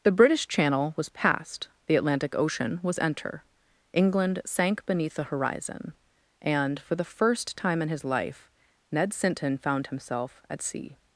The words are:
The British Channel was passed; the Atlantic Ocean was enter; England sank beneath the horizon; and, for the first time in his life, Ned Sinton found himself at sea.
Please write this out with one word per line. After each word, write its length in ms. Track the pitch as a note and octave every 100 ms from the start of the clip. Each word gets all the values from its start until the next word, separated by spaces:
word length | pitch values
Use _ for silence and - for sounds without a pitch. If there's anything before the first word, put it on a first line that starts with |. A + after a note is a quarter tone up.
The 80 | G#3
British 360 | F#3 B3 D#4+ -
Channel 480 | - D3 C3+ D3+ D#3+
was 120 | D#3
passed; 580 | - G3 - - - - _
the 100 | -
Atlantic 380 | D3+ D3 C#3 D3
Ocean 460 | - D#3 - - F3
was 160 | F3+ E3+
enter; 460 | D#3+ D3 - - _ _ _ _ _
England 480 | - F#3+ F#3+ F#3 F#3
sank 380 | - - F3+ G#3 -
beneath 260 | F3+ D#3
the 120 | -
horizon; 680 | D3 C#3 C3 - - - - - _ _ _ _
and, 380 | D3+ D3 C#3 C#3+
for 160 | -
the 80 | E3+
first 520 | F3 - A3 A#3+ -
time 280 | - F#3+ E3
in 60 | D#3
his 140 | D#3
life, 460 | C3+ B2+ - C#3 - _ _ _ _
Ned 220 | D3+ G3
Sinton 460 | - F#3+ E3 C#3 C3+
found 280 | D3 C#3 C#3
himself 540 | C3 - A#2+ B2 - _
at 120 | -
sea. 360 | - - - C3+ _